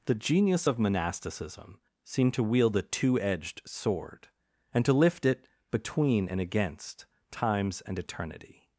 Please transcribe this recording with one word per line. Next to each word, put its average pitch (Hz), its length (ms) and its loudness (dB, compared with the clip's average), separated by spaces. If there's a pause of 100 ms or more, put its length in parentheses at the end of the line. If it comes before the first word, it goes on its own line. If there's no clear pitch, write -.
The 123 100 2
genius 180 520 2
of 123 140 2
monasticism 90 1000 -2 (220)
seemed 127 320 0
to 123 80 0
wield 113 340 4
a 95 40 4
two 127 380 0
edged 92 460 -4
sword, - 640 -6 (440)
and 120 120 2
to 139 80 4
lift 156 320 4
it 131 220 0 (240)
between 113 580 0
and 90 160 -4
against 92 680 -4 (240)
times 101 520 0
and 92 160 -6
eternity. - 800 -12